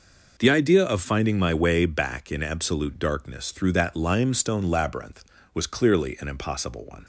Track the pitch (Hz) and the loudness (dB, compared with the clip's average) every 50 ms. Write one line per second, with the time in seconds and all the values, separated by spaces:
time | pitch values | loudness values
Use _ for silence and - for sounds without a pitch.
0 | _ - - - _ - _ _ 117 127 139 160 147 143 180 190 190 - 110 95 | _ -20 -20 -20 _ -20 _ _ 4 4 4 4 4 6 6 4 6 2 0 -2
1 | - - 110 107 110 110 104 98 92 85 82 78 85 85 82 85 87 90 78 73 | 0 0 2 2 2 2 2 2 2 2 2 2 2 4 4 4 2 2 0 -2
2 | 71 67 62 62 - - 78 73 76 76 82 85 - - 90 73 76 71 - 69 | -4 -4 -6 -10 -8 -8 -6 -6 -4 -6 -4 -6 -4 -4 -2 -2 -2 -4 -4 -4
3 | 76 78 73 71 - - 65 - - - - - 95 92 87 90 85 - - 80 | -4 -2 -2 -4 -8 -12 -14 -10 -10 -12 -6 -2 0 2 2 2 0 0 -2 -4
4 | 82 85 92 110 127 131 127 - - - 110 104 98 87 82 82 80 76 - - | 0 0 2 2 2 2 0 0 0 0 0 0 0 0 0 0 0 -2 -4 -8
5 | - - - - - _ _ - - _ _ 82 - - - - 123 117 101 82 | -12 -12 -18 -20 -20 _ _ -20 -20 _ _ -8 -8 -8 -4 2 4 4 4 4
6 | 73 65 60 - - 69 67 67 - - 67 - - - - - - - 50 50 | 0 -4 -6 -8 -10 -10 -10 -8 -8 -8 -6 -6 -8 -8 -10 -12 -14 -16 -18 -20
7 | - | -20